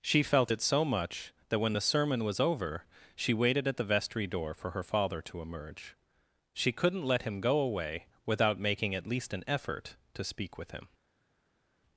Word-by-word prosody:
She 150 -1 +5
felt 130 -5 +4
it 115 -1 0
so 145 +5 +4
much 130 -9 -3 0.2
that 110 - +2
when 110 0 +1
the 105 -1 0
sermon 145 -3 +3
was 105 -3 -2
over - - 0 0.3
she 120 - +1
waited 125 +4 +3
at 135 -2 0
the 115 -4 -3
vestry 105 0 +1
door 80 -4 -4
for - - -7
her - - -4
father 95 -6 0
to 85 -1 -10
emerge. 80 -2 -11 0.6
She 125 - +2
couldn't 175 - +1
let 125 -1 +2
him 105 -5 -5
go 135 +8 +3
away 85 - -3 0.2
without 110 -3 +3
making 105 0 +1
at 95 - -4
least 120 +2 -3
an 95 -3 -5
effort 145 -2 -4 0.2
to - - -7
speak - - -6
with - - -11
him. - - -11
110 Hz, 190 wpm, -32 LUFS, 100-130 Hz, 0.6 s, She